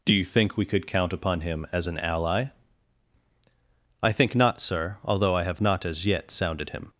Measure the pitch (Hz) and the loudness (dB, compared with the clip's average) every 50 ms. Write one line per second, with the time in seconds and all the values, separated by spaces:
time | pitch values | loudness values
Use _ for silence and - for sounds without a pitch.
0 | _ - 104 98 90 - - 117 107 101 - - 101 - - 98 - - - 95 | _ 4 4 4 2 2 2 2 2 4 2 -2 -2 0 0 -2 -2 0 0 0
1 | 90 85 92 85 - 98 90 82 80 85 80 80 76 - - 90 85 87 82 78 | 0 0 -4 -4 -2 -2 -2 -2 -2 -4 -4 -6 -6 -4 -4 -4 -2 -2 -6 -4
2 | 80 82 82 82 82 82 90 107 131 135 - _ _ _ _ _ _ _ _ _ | -4 -4 -2 -2 -2 0 0 -2 -2 -4 -10 _ _ _ _ _ _ _ _ _
3 | _ _ _ _ _ _ _ _ _ _ _ _ _ _ _ _ _ _ _ _ | _ _ _ _ _ _ _ _ _ _ _ _ _ _ _ _ _ _ _ _
4 | - 110 107 - 135 - - 120 127 120 - - - - 95 82 80 90 101 - | 0 0 2 2 0 2 4 4 4 4 2 -2 -4 -2 -2 -2 -2 -4 -8 -8
5 | - - 104 95 101 95 90 90 85 90 85 - 107 104 95 87 - 87 80 80 | -2 0 2 4 4 2 2 2 0 -2 -2 0 2 2 2 0 -2 -6 -6 -2
6 | 90 101 95 78 - - - - 95 85 80 76 78 - - - - 82 _ | 0 0 0 0 -2 -6 -4 -4 -2 -2 -2 -6 -8 -10 -10 -12 -12 -14 _